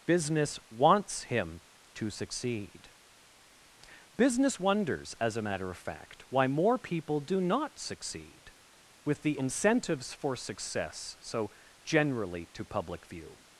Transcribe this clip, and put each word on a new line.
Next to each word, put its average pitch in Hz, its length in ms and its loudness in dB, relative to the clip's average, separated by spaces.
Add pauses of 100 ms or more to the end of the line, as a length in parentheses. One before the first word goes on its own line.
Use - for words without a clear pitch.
Business 156 540 2 (100)
wants 160 540 4
him 87 380 0 (320)
to 110 160 -4
succeed. - 800 -6 (1300)
Business 254 420 4
wonders, 180 600 0
as 113 180 0
a 113 40 -2
matter 95 280 -2
of 90 80 -8
fact, - 520 -12
why 131 180 4
more 170 300 2
people 151 420 -2
do 180 200 0
not 214 400 0
succeed, - 720 -12 (540)
with 147 160 0
the 151 160 0
incentives 143 760 0
for 135 220 -2
success - 840 -6
so 110 320 -4 (300)
generally 113 720 0
to 107 120 -10
public 87 420 -6
view. - 380 -16 (160)